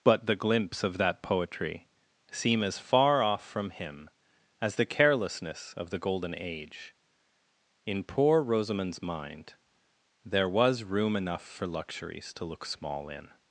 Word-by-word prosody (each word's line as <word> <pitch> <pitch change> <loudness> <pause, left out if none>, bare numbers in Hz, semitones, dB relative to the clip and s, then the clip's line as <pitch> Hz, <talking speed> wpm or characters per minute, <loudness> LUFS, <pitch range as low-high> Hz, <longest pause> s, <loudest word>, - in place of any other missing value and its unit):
But - - +6
the - - +3
glimpse 110 -3 0
of - - -1
that - - +2
poetry 90 -2 -3 0.4
seem 115 -2 +2
as 95 -2 -2
far 135 +2 +6
off 105 -3 +1
from 100 -3 -5
him 75 -2 -11 0.5
as 105 -1 -1
the 120 - +3
carelessness 145 -3 +2
of 85 -1 -8
the - - -4
golden 90 -3 -3
age; 80 -4 -9 0.9
in 100 -2 -3
poor 150 +7 +5
Rosamond's 105 -7 -1
mind 80 -5 -9 0.7
there 95 -1 +2
was 120 +5 +4
room 105 +2 0
enough 90 -4 -3
for 95 - -8
luxuries 85 -3 -8
to - - -8
look - - -10
small 70 0 -6
in. 70 -1 -12
100 Hz, 145 wpm, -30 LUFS, 85-115 Hz, 0.9 s, But